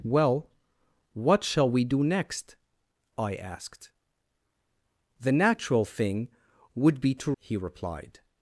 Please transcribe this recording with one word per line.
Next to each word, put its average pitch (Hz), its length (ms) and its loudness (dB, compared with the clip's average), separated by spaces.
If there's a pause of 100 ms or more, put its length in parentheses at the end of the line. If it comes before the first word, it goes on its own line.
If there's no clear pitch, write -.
"Well, 139 460 0 (640)
what 156 300 2
shall 139 260 2
we 123 140 2
do 139 200 0
next?" 170 520 -4 (640)
I 104 180 -4
asked. - 560 -14 (1300)
"The 127 120 0
natural 147 540 2
thing 107 440 -4 (440)
would 135 280 2
be 135 140 0
to," - 240 -6
he - 180 -6
replied. 87 640 -10 (200)